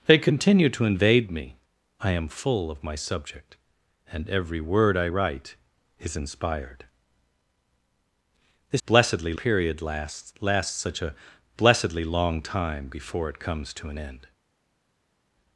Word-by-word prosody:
They 160 - +11
continue 160 +3 +5
to 115 -1 -1
invade 105 +3 +5
me; 75 -7 -9 0.4
I 95 - 0
am 85 -3 -2
full 100 - -3
of 70 -2 -14
my 75 -2 -7
subject, 75 0 -8 0.6
and 80 - -8
every 85 -4 -2
word 100 +5 +3
I 90 -1 +1
write 90 -6 -3 0.4
is - - -7
inspired. 75 -1 -7 1.9
This - - -1
blessedly 115 -8 +4
period 85 -5 0
lasts 75 -2 -8
lasts 100 -2 0
such - - -4
a - - -6 0.4
blessedly 110 -8 +4
long 85 -1 -1
time 75 -7 -5
before - - -6
it - - -16
comes 75 -4 -7
to 80 - -11
an 75 - -10
end. 65 -4 -13
85 Hz, 130 wpm, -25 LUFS, 75-105 Hz, 1.9 s, They